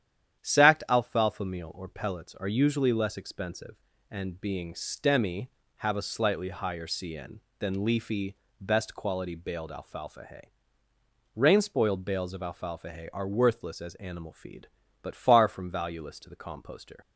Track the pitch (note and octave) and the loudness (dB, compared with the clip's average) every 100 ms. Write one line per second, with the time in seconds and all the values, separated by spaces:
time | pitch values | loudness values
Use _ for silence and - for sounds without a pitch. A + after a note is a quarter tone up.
0 | _ _ _ _ - - D3 D#3 - B2 | _ _ _ _ 0 8 8 6 2 2
1 | - A#2 A2 - G2 F2+ E2 - F#2+ - | 2 0 0 0 -6 -4 -8 -12 -12 -6
2 | G#2 F2+ D#2+ - G2 A2 D3 C#3+ C3 A2+ | -6 -6 -10 -6 -2 4 2 4 2 4
3 | G#2+ - - - F2+ - - - _ _ | 0 -2 -12 -8 -6 -6 -14 -18 _ _
4 | _ G#2 F#2+ F2+ G#2 F#2+ E2+ E2 - - | _ -6 -6 -4 -4 -4 -6 -8 -10 0
5 | C#3+ C#3 G2+ F2+ B2+ _ _ _ A2 G2+ | 4 4 2 -2 -8 _ _ _ -2 -2
6 | - - A2 E2+ F#2 F2+ F#2+ F2 E2 - | -4 0 0 0 -6 -6 -6 -6 -8 -8
7 | F2 D#2 C2 - _ _ G2+ G2 G#2+ A#2 | -6 -8 -12 -16 _ _ -4 0 2 0
8 | - G#2 G2 - _ _ F#2+ A2 - - | 0 -4 -4 -10 _ _ 0 0 0 -6
9 | G#2 F#2 F2+ E2 F2 E2+ D#2+ C#2+ - E2 | -4 -2 -4 -6 -6 -6 -8 -12 -12 -12
10 | D2+ - - - - _ _ _ _ _ | -12 -14 -16 -18 -20 _ _ _ _ _
11 | _ _ _ G#2+ C#3 G3+ G3 C3+ G#2+ F#2+ | _ _ _ 4 6 6 4 2 2 2
12 | F#2 F#2+ F2+ F#2 F2+ - F2+ F2 F2 E2 | -2 -2 -2 -6 -8 -6 -8 -8 -10 -12
13 | E2 G2 G2 G#2 B2 - F2 - F2 F#2 | -10 -6 -2 4 4 4 -10 -8 -12 -10
14 | F#2+ F2 D#2+ - - - - _ _ _ | -10 -8 -10 -14 -18 -18 -20 _ _ _
15 | - - - A#2 G#2+ - F2+ F2 E2+ E2 | -12 -2 8 8 8 0 -6 -4 -4 -6
16 | D2 - - - - D2+ C#2+ C2+ - - | -10 -12 -18 -14 -10 -10 -12 -14 -16 -20
17 | _ | _